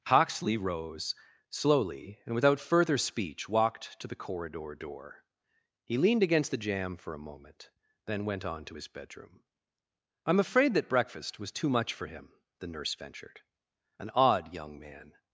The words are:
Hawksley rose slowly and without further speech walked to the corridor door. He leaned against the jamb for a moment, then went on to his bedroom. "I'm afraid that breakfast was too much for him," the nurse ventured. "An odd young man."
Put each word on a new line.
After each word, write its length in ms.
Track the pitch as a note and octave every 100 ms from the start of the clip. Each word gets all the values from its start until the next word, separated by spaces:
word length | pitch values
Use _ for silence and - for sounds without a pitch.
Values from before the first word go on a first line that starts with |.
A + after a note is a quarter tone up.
| -
Hawksley 500 | C3 D#3+ - A#2 A2
rose 580 | F#2+ E2 D#2+ D#2+ - - - _ _
slowly 680 | - C#3+ C#3+ F#2+ C#2 D#2 G#2
and 100 | -
without 240 | A#2 C#3+ C#3+
further 380 | - E3+ E3 C3+
speech 500 | - - F2 C#2+ -
walked 520 | A2 A2+ - - -
to 80 | A#2+
the 80 |
corridor 600 | - - F2+ E2 D#2+ D#2
door. 500 | D2 D#2 C#2 C#2+ - _ _ _ _ _ _
He 140 | _ A#2+
leaned 260 | F#3 A#3
against 280 | F#3 D#3+ D3
the 60 | B2
jamb 400 | G#2 G2 F#2 F2+
for 160 | -
a 60 | D2+
moment, 520 | D2+ C#2 C#2+ _ - _ _ _
then 200 | - G#2
went 200 | G#2 F#2+
on 200 | F#2+ D#2+
to 120 | D2+
his 140 | D#2 -
bedroom. 560 | C#2 C#2+ - - F#2 _ _ _ _ _ _ _ _ -
"I'm 140 | F#3
afraid 340 | F#3+ B3+ C#4
that 160 | F#3 -
breakfast 500 | B2+ A#2 D#2+ D2+ -
was 120 | G2+
too 180 | - D3+
much 240 | A#2+ A2
for 140 | - E2+
him," 240 | D2+ C#2 _ _ _
the 80 | F2+
nurse 260 | D#2 C#2+
ventured. 460 | - C#2+ - - - _ _ _ _ _ _
"An 120 | G2+
odd 380 | - C3 G2+ D#2+
young 280 | E2+ D2+ D2
man." 360 | D2 C#2 D2+ _ _